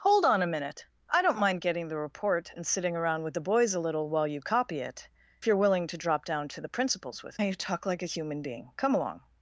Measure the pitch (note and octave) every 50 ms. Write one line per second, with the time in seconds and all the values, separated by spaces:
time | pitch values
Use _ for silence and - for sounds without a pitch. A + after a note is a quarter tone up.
0 | - G4+ G4+ G#4 F4 C#4 A3 F#3+ F3+ E3+ E3 D3+ C#3+ C#3+ - - - _ _ _
1 | _ - - F4 F4+ F4+ B3+ A3 G#3 G3 F#3 F3 - F3+ E3 E3+ E3 D#3+ D#3 D3+
2 | D3+ D3 _ - - G#3 F3+ E3+ F3+ - - F3 E3 - - F#3+ F3+ F3 E3+ E3+
3 | E3 E3 D#3+ D#3+ D#3+ D#3+ C#3 E3 D3 F3+ G#3 A#3 A#3+ A3 F#3+ F3 E3 E3 D#3 D#3
4 | D3+ D3+ D#3 D#3 D3+ D3+ D3 D3 - - G#3+ A#3+ B3 - E3+ C#3+ B2 B2+ - -
5 | - - _ _ _ _ _ _ - A3+ G#3 F#3+ G3+ G3+ F#3+ F3+ F3 D#3+ - D#3+
6 | - E3+ D#3 D3 - - D#3+ D3 D3 D3 - - C3 - - - C4 C4 - F#3
7 | - B2+ A#2 - - - - - G#3 G3 F#3+ - - - F#3 E3+ - G3 F3+ E3+
8 | F3+ E3+ - E3+ D#3 D3+ D3 D3 C#3+ C#3 A#2+ A2+ - B2+ _ - - C#4 B3+ F3+
9 | C#3 G#2 D#2+ - _ _ _ _